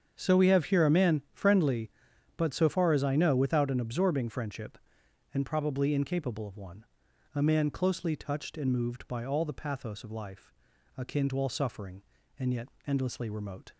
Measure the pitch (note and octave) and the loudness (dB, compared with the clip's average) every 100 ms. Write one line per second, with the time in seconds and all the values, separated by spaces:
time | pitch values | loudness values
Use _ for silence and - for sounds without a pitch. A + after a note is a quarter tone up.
0 | _ - - F#3 F#3 F#3+ - F#3 D#3 E3 | _ -6 2 6 6 4 4 4 6 6
1 | F#3 D#3 _ - G3+ G3+ D3+ A#2+ A2+ _ | 4 2 _ 0 4 4 4 0 -6 _
2 | _ _ _ - D#3+ - D#3+ - F3+ D3 | _ _ _ -2 -2 2 2 4 2 2
3 | C3+ C#3 E3+ C3 C3+ D#3 C#3 B2+ A#2 C3 | 2 2 4 2 2 2 2 -2 -2 0
4 | F#3 C#3+ A#2+ - A2 - A2 - _ _ | 0 0 -4 -4 -6 -8 -12 -14 _ _
5 | _ _ _ C#3 C#3 D#3 D3 C3+ C#3+ C#3+ | _ _ _ -4 -2 -2 -2 0 0 0
6 | C#3+ F3 B2+ A2 G#2 G2 F#2+ F#2+ - _ | 0 -2 -4 -6 -8 -10 -12 -14 -20 _
7 | _ _ _ C#3+ D3+ D#3 D3+ - F#3 F3+ | _ _ _ 0 2 2 0 0 -2 0
8 | E3+ D3+ - D3 - D#3+ C3+ B2 A#2+ B2 | -4 -4 -4 -6 -6 -4 -2 0 -2 -6
9 | - B2 B2 C#3+ D#3 C#3 D3+ C#3 A#2 G2+ | -8 -8 -4 -2 -4 -6 -6 -6 -8 -10
10 | G#2+ A2 G#2 G2 _ _ _ _ _ - | -10 -8 -8 -12 _ _ _ _ _ -10
11 | B2+ C#3+ C#3 C3+ C3+ - C3 - F#2+ F#2+ | -4 -2 0 0 -2 -2 -4 -4 -12 -12
12 | _ _ _ - B2+ B2 B2 _ - C#3 | _ _ _ -4 -2 -2 -6 _ -2 -2
13 | B2+ - A2+ G#2 G2+ F#2+ - | -2 -4 -6 -4 -6 -8 -14